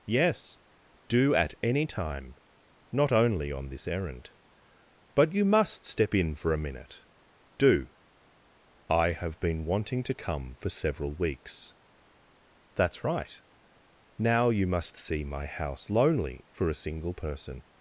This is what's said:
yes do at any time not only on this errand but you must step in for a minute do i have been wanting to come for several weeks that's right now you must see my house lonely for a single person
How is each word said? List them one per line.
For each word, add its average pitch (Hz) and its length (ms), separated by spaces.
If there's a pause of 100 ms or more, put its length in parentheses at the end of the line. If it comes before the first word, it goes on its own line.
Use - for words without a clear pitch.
yes 131 540 (500)
do 131 280
at 82 260
any 135 240
time 71 520 (540)
not 139 200
only 110 400
on 67 180
this 67 180
errand 80 440 (840)
but 156 200
you 202 120
must 208 400
step - 300
in 82 200
for 80 180
a 76 100
minute - 420 (520)
do 95 320 (1000)
i 82 240
have 80 260
been 80 260
wanting 107 380
to 131 100
come 67 420
for - 140
several 73 460
weeks - 580 (1000)
that's - 300
right - 380 (760)
now 117 320
you 101 180
must 90 300
see 76 260
my 71 220
house 71 440
lonely 104 600
for 87 200
a 76 140
single 80 300
person 69 500 (180)